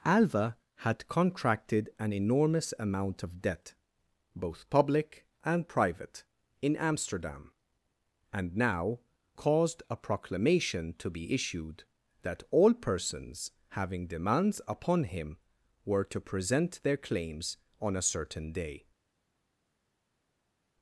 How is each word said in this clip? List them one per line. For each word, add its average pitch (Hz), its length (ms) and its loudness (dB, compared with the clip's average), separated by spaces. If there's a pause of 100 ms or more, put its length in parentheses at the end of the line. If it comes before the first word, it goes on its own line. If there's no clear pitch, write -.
Alva 147 540 4 (200)
had - 300 -2
contracted 123 920 0
an 107 120 -2
enormous 139 680 2
amount 98 440 -2
of 90 180 -10
debt, - 340 -4 (600)
both 87 340 -8
public 143 580 2 (160)
and 165 260 0
private, - 560 -2 (380)
in 147 160 2
Amsterdam, 85 760 -4 (800)
and 92 240 -4
now 107 440 0 (360)
caused 160 540 2
a 117 60 -2
proclamation 98 1040 0
to - 120 -6
be 85 240 -4
issued 80 500 -6 (380)
that - 300 -6
all 190 220 8
persons 85 760 -4 (180)
having 92 380 -6
demands 110 600 0
upon 170 380 0
him 82 320 -8 (480)
were 98 180 2
to - 160 -6
present 120 640 -2
their 139 140 2
claims 82 600 -6 (240)
on 101 140 0
a 92 60 -2
certain 78 500 -4
day. 80 340 -8 (2000)